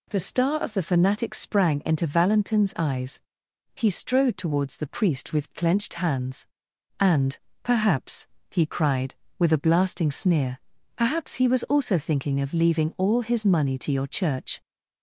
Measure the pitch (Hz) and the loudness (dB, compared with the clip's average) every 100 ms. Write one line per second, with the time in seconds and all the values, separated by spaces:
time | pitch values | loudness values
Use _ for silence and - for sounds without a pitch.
0 | _ 196 - - 262 302 - 202 - 175 | _ -4 -2 0 0 -2 -2 -4 0 2
1 | 185 208 220 - - 202 175 147 160 156 | 2 0 -2 -4 -2 0 2 0 0 0
2 | 160 165 180 214 202 214 196 - 156 131 | 2 2 2 2 0 0 0 0 -2 -2
3 | 127 - _ _ _ _ _ - 220 - | -6 -8 _ _ _ _ _ -2 -2 -2
4 | - 254 269 - 165 147 143 - 147 - | -2 0 0 -2 -2 -2 -2 -4 -8 0
5 | 202 131 - 151 - - 170 196 - - | 0 0 -2 -4 -4 -2 0 0 -2 -4
6 | 175 131 127 - - _ _ _ _ _ | -2 -2 -4 -8 -12 _ _ _ _ _
7 | 196 151 135 - _ _ - 240 214 139 | 2 2 0 -4 _ _ -2 0 2 0
8 | - - - - _ - 160 - 151 131 | -2 -8 -8 -20 _ -2 -2 0 0 0
9 | 131 - - _ 170 151 165 170 185 - | -4 -8 -20 _ 0 2 2 2 2 0
10 | 156 - 185 160 131 127 - - _ - | -2 0 0 2 0 -6 -16 -20 _ -4
11 | 233 320 - - 254 247 - 294 - 175 | -2 -2 -4 -2 0 0 0 0 2 0
12 | - 147 143 139 139 165 170 160 156 - | 0 -2 0 -2 -2 2 2 2 -2 0
13 | 190 240 233 233 208 175 139 131 - 135 | 0 0 0 0 2 2 2 -2 -2 -2
14 | 139 - 160 131 - - _ _ _ _ | -2 -2 -2 -2 -4 -10 _ _ _ _